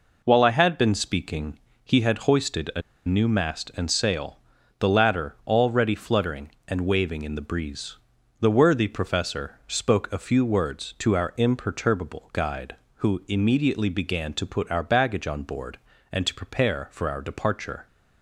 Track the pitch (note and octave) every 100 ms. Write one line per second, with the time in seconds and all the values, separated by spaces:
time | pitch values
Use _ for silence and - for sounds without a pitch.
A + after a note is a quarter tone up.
0 | _ _ - A#2+ A#2+ A#2+ F3 E3+ A#2 G2+
1 | - F2+ - D#2 D2+ D2 _ _ - C3
2 | A2+ G#2+ - C#3 - - D2+ - - _
3 | F2+ F#2+ A#2 G#2+ D#2 D2+ - - E2+ -
4 | A2 E2 D2 - _ _ _ _ G2+ G#2
5 | A2 F#2 C#2+ - - A2 B2 A#2+ A2 G#2
6 | - A2+ F2+ C#2+ D2 _ - F#2 F2+ F#2+
7 | F2+ D#2 D2+ D2+ D2+ F2 D2+ C#2+ - -
8 | _ _ _ _ A2+ G#2+ E3 C3+ G#2 -
9 | F#2 F2+ E2+ - C#2 - - - - G#2
10 | - G2 - B2+ B2 G#2 D#2 C2+ - -
11 | A2+ F#2 F2 - A#2+ B2 G#2 - A#2 G2+
12 | E2+ - - - D#2 C2+ B1+ - _ _
13 | A2 F#2 - G2+ G#2 C3+ D3 - G#2 F2
14 | E2+ F2 D2+ - F#2 - - E2+ D#2+ A#2+
15 | C3 F2 E2 D2 C#2+ C#2 B1+ - _ _
16 | _ F#2+ F#2 - - - B2 D2 C#2 -
17 | D#2+ C#2+ D2 - G#2+ G2+ - - - _
18 | _ _